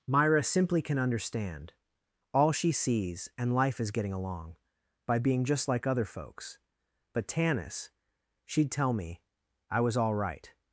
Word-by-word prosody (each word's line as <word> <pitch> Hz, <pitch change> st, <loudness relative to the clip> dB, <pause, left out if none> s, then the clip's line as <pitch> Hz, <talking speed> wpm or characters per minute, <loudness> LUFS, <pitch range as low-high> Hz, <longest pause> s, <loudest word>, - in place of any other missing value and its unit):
"Myra 150 Hz, +3 st, +5 dB
simply 180 Hz, -1 st, +3 dB
can 150 Hz, -2 st, -2 dB
understand. 105 Hz, -, -3 dB, 0.6 s
All 145 Hz, +4 st, +6 dB
she 165 Hz, +3 st, +2 dB
sees 100 Hz, -, -1 dB
and 120 Hz, 0 st, 0 dB
life 130 Hz, -1 st, +2 dB
is 110 Hz, -3 st, -2 dB
getting 105 Hz, -3 st, -2 dB
along 90 Hz, -3 st, -7 dB, 0.5 s
by 120 Hz, -1 st, +2 dB
being 125 Hz, +1 st, +2 dB
just 145 Hz, 0 st, +1 dB
like 125 Hz, -2 st, 0 dB
other 130 Hz, -4 st, +1 dB
folks. 95 Hz, -, -12 dB, 0.5 s
But -, -, -2 dB
Tanis, 165 Hz, -5 st, -1 dB, 0.6 s
she'd 155 Hz, -3 st, +1 dB
tell 135 Hz, -3 st, +1 dB
me 85 Hz, -5 st, -6 dB, 0.5 s
I 115 Hz, -, +2 dB
was 120 Hz, +1 st, +2 dB
all 110 Hz, -2 st, +2 dB
right." 100 Hz, -8 st, -4 dB
120 Hz, 150 wpm, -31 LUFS, 100-140 Hz, 0.6 s, All